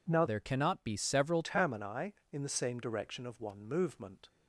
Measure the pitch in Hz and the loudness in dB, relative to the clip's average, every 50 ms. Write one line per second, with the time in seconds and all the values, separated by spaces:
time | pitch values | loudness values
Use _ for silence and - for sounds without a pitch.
0 | _ - 165 165 165 120 107 104 _ - 135 131 143 170 190 - _ 120 104 95 | _ 4 4 4 4 4 2 -2 _ 0 0 2 2 2 0 0 _ -4 -2 -2
1 | - - - 139 139 151 170 165 160 - - 196 185 151 120 104 104 101 107 127 | -2 2 4 4 4 4 2 0 0 2 2 2 2 2 2 -4 -4 -4 -4 -4
2 | 165 208 - _ _ _ - 147 139 139 - - 139 123 123 120 117 123 110 107 | -6 -6 -8 _ _ _ -6 -4 -4 -2 -2 0 0 0 -2 -2 -4 -2 -2 -2
3 | - - - - 123 123 113 - 110 104 98 101 104 107 139 175 185 156 - - | -2 -4 -8 -8 -8 -10 -8 -8 -8 -8 -8 -10 -8 -2 0 0 0 0 -2 -8
4 | 110 92 95 - - - _ _ _ | -12 -12 -12 -18 -20 -20 _ _ _